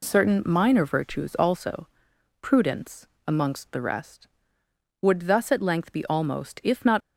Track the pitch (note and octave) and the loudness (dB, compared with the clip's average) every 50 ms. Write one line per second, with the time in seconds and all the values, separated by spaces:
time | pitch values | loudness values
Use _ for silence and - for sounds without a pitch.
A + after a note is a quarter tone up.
0 | - - - G3+ G3 G#3 G3+ G3 - - E3+ F3 G3 B3 C4+ G#3+ D3+ C#3+ - C#3 | -6 2 2 4 4 4 2 0 2 0 2 2 4 4 4 4 2 2 -2 -4
1 | C#3+ - - D3 D3 D3 - - D#3+ F3 F3+ - - - - - E3+ _ _ _ | -4 -4 -6 -6 -6 -4 0 0 2 2 0 -2 -6 -8 -8 -8 -14 _ _ _
2 | _ _ _ _ _ _ _ _ - - C#4 C4 G#3 C#3+ B2+ C3+ C3+ - - - | _ _ _ _ _ _ _ _ 0 2 2 4 4 2 -2 -4 -10 -14 -16 -20
3 | - _ _ _ _ - D#3 D3+ D3 C#3 C3+ - - _ - C3+ B2 A2 - G#2+ | -20 _ _ _ _ -2 -2 0 0 -2 -4 -6 -12 _ -8 -6 -4 -4 -4 -6
4 | D#3 - - _ - _ _ _ _ _ _ _ _ _ _ _ _ _ _ _ | -8 -12 -20 _ -20 _ _ _ _ _ _ _ _ _ _ _ _ _ _ _
5 | - G3 F#3+ F3 E3+ F3+ G3 A#3 A#3 - C#4 - G3 F3+ E3+ E3+ - - - D#3 | 2 2 2 2 2 2 2 2 2 0 -2 0 0 0 -2 -2 -4 -6 -8 -8
6 | - - D#3 D#3+ D#3+ D3 C3+ C#3 C#3+ - - - - - B3+ - - B3 A3 G3+ | -4 -2 -2 -2 -2 -2 -4 -4 -8 -10 -16 -6 -2 -2 -2 0 2 2 2 2
7 | _ _ _ | _ _ _